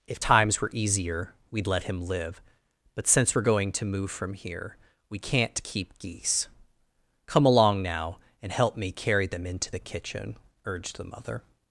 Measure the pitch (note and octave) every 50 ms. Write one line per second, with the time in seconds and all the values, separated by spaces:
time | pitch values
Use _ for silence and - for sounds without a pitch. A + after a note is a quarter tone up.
0 | _ - A#2+ - - - B2+ A2 G#2+ G#2+ G#2 - G#2+ - - A2+ G#2+ G#2 G2 G2
1 | F2 F2 E2 E2 - - - _ _ _ - A2 F#2 G2 F#2+ F2+ - - F#2+ F2+
2 | E2+ F2 F#2 F2+ E2 E2 F#2 - - - _ _ _ _ _ _ _ _ _ -
3 | - - - C#3 B2 - - C3 G#2+ A#2+ G#2+ G2+ G2 G2 F#2+ - A2+ G2+ F#2+ F#2+
4 | G2 F#2+ - - F#2+ F#2+ G2+ G2 - F2 E2+ F2 F2+ F#2+ - _ - _ _ _
5 | _ _ G#2+ G2 - - - B2+ A#2 - _ - - - - G2+ F2+ - - _
6 | - F2 - - - - - - - - - - - _ _ _ _ _ _ _
7 | _ _ _ _ _ - - D#3 C#3+ C3 B2 A#2+ A2 G#2 G2+ G2 F#2 F2 E2 D#2+
8 | D#2+ E2 F2+ - _ _ _ _ - G2 - - B2 A2 - A2 G2+ F#2 F2+ -
9 | - A#2 G#2 G2+ F#2+ - - F2 F2+ F2+ F2+ F#2 - - - F#2 - - - E2+
10 | - - - G2+ G2+ G#2 A2 - _ _ _ _ _ G#2 F#2 F2 - - - -
11 | F#2 F2 F2+ - - - A2+ A#2+ _ _ _ _ _ _